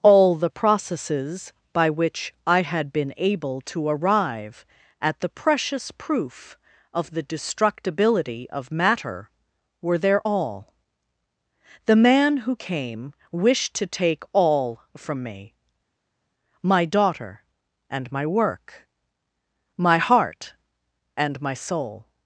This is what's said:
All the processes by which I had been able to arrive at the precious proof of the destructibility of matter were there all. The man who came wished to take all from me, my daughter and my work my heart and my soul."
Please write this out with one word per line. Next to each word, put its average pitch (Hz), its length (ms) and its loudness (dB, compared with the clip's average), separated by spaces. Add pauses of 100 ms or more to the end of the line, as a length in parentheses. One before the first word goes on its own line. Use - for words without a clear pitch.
All 196 300 8
the 160 160 -2
processes 175 1040 -2 (200)
by 160 180 2
which 160 420 -4 (140)
I 180 160 2
had 151 280 -4
been 143 260 -4
able 151 440 -4
to 151 260 -6
arrive 151 800 -2 (340)
at - 220 -4
the 180 80 -4
precious - 640 -2
proof - 640 -6 (380)
of 165 160 -4
the 165 120 -6
destructibility 160 1300 -2
of 131 220 -8
matter 156 580 -2 (520)
were 170 160 0
there 196 260 2
all. 139 520 -4 (1120)
The 220 80 6
man 269 440 4
who 233 160 -4
came 131 580 -8 (180)
wished 208 440 0
to 196 120 -4
take 170 360 -2 (100)
all 143 480 2 (140)
from 135 280 -8
me, 101 320 -14 (1080)
my 180 240 2
daughter 151 560 -2 (480)
and 131 200 -8
my 139 160 -4
work 185 600 -4 (880)
my 170 220 4
heart 165 560 2 (600)
and 143 260 -4
my 139 120 -4
soul." 120 540 -8 (180)